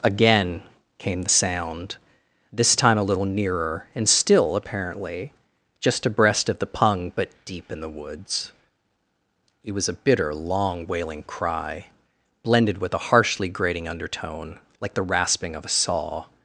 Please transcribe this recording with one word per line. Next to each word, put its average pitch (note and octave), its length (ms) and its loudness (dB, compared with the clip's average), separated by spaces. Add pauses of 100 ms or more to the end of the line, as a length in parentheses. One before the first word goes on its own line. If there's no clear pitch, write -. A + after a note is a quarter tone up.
"Again G#2 600 4 (340)
came F2+ 240 -4
the F2+ 80 -4
sound, F2 720 -2 (560)
this A#2+ 240 2
time A2+ 220 6
a G#2 40 2
little G2 220 0
nearer, F2+ 720 -2
and A2+ 120 0
still, G#2+ 480 4
apparently, F#2 800 -6 (480)
just - 240 0
abreast G#2+ 440 4
of G2+ 100 -2
the - 80 -4
pung, G2 480 0
but - 300 -6
deep F2+ 280 -12
in D#2+ 80 -10
the D#2+ 80 -8
woods. D#2 640 -10 (1120)
It G#2+ 80 -8
was G2 160 -2
a F2 60 -6
bitter, E2+ 400 2
long, F2 520 -2
wailing E2 360 -6
cry, E2 640 -6 (560)
blended A2 360 4
with F#2 140 -2
a F#2+ 60 -2
harshly G#2 500 4
grating F2 400 -2
undertone, D#2+ 720 -8 (220)
like G#2 140 -6
the G#2 80 -2
rasping F2+ 540 -2
of D#2 100 -12
a - 40 -12
saw. D#2+ 560 -2 (180)